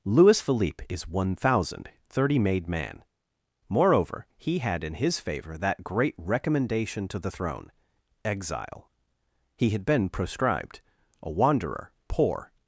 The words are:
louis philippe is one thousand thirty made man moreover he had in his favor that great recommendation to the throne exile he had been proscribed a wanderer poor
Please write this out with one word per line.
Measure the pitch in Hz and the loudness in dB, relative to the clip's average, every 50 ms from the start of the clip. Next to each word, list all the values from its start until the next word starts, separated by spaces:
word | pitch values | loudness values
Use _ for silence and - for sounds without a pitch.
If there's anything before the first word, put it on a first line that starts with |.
| _ | _
louis | 98 107 147 180 202 220 - | 4 6 8 10 10 8 6
philippe | - - 135 110 101 78 - - - - | 2 0 0 2 0 -2 -2 -8 -8 -8
is | 87 85 - | -8 -8 -6
one | 80 80 95 95 95 92 | -4 -2 0 0 0 -2
thousand | - - 131 127 120 85 - - - - - _ _ _ _ | 0 2 2 2 2 0 -2 -6 -10 -14 -16 _ _ _ _
thirty | - 131 135 139 147 135 | -2 0 0 2 2 2
made | 104 95 95 92 82 | 2 2 2 0 -2
man | 85 85 82 65 53 50 - - _ _ _ _ _ _ _ _ _ _ _ _ _ | -2 -4 -4 -4 -6 -10 -16 -20 _ _ _ _ _ _ _ _ _ _ _ _ _
moreover | 95 127 175 196 160 104 82 - - - - _ _ | 2 4 4 6 4 4 2 0 -6 -12 -12 _ _
he | _ - 156 170 | _ -4 -2 -2
had | 180 120 110 87 82 80 | 0 0 -2 -2 -2 -4
in | 78 80 | -6 -4
his | 76 127 170 165 - | -2 -2 -2 -2 -2
favor | - 92 76 67 - 80 80 80 | -4 -6 -6 -6 -6 -10 -8 -2
that | 95 95 - - - | -2 -2 -2 -2 -6
great | - 92 107 131 151 - | -4 0 0 0 0 -2
recommendation | - 80 87 110 131 - 160 151 143 131 107 113 113 110 - - 107 98 92 | -6 -4 -2 -2 0 0 0 0 0 0 0 0 -2 -2 -2 -4 -6 -6 -4
to | - 95 | -6 -4
the | 92 | -6
throne | 98 - - 87 82 69 50 50 - _ _ _ _ _ _ _ _ _ _ _ | -6 -6 -4 -6 -6 -6 -8 -14 -18 _ _ _ _ _ _ _ _ _ _ _
exile | 110 104 98 92 - 76 57 52 - - - - _ _ _ _ _ _ _ _ _ _ _ _ _ _ | -6 -4 -4 -6 -6 -6 -8 -8 -10 -14 -18 -20 _ _ _ _ _ _ _ _ _ _ _ _ _ _
he | _ 123 110 | _ 0 0
had | 107 104 95 | 0 0 0
been | - 151 131 98 | 0 2 2 0
proscribed | 92 - - 92 87 - - 131 123 92 69 - - - - _ _ _ _ _ _ _ _ | -2 -2 -4 -6 -6 -2 -2 0 0 0 -2 -6 -10 -16 -20 _ _ _ _ _ _ _ _
a | - 78 | -10 -6
wanderer | 78 87 117 143 151 120 92 71 52 - - - _ _ _ | 0 2 2 4 2 2 0 -4 -6 -8 -10 -14 _ _ _
poor | _ - - 147 101 - - - - _ _ _ | _ 0 0 0 0 0 -6 -10 -16 _ _ _